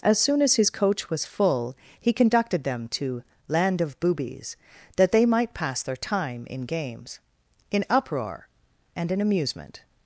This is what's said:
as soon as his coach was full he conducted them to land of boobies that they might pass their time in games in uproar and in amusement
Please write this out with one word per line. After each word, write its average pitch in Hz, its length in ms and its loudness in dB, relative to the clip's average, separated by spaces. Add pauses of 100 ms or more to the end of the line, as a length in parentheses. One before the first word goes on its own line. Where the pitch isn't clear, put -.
as 214 160 4
soon 285 220 2
as 277 140 4
his 214 140 4
coach - 400 0
was 160 160 -4
full 131 500 0 (240)
he 233 140 2
conducted 226 500 2
them 120 260 -4
to 127 340 -6 (240)
land 175 340 0
of 147 180 -4
boobies 143 560 -4 (400)
that 185 160 4
they 226 140 6
might 233 280 2
pass 135 300 -6
their 131 120 -4
time 127 520 -4
in 131 180 -8
games 123 540 -8 (500)
in 202 200 0
uproar 135 580 -2 (480)
and 170 160 -2
in 190 100 0
amusement 175 600 -2 (240)